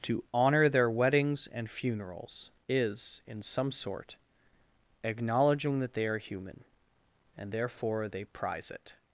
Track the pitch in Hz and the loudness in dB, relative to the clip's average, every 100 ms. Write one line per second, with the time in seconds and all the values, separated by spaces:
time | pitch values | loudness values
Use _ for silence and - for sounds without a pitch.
0 | - 117 - 120 131 151 151 131 120 113 | 0 -2 0 2 4 6 6 6 4 4
1 | 127 143 143 143 - 117 113 - 127 107 | 4 4 4 0 -4 -6 -8 -4 -2 -2
2 | 92 87 - - - _ - 131 113 104 | -6 -10 -10 -10 -12 _ -2 0 0 -2
3 | - - - 110 - - 135 135 98 95 | -8 -8 -10 -6 -2 0 -2 -4 -6 -8
4 | - - _ _ _ _ _ _ _ _ | -10 -20 _ _ _ _ _ _ _ _
5 | 113 110 117 120 147 147 147 139 127 - | -6 -2 0 4 4 4 0 0 -2 0
6 | 110 110 - 98 95 - - _ _ _ | 0 -2 -4 -8 -8 -14 -20 _ _ _
7 | _ _ _ - 104 110 120 - 113 110 | _ _ _ -12 -6 -4 -4 -2 -2 0
8 | 107 95 104 - 95 82 - - - - | -2 -6 -10 -6 -4 -4 -6 -10 -14 -20
9 | _ | _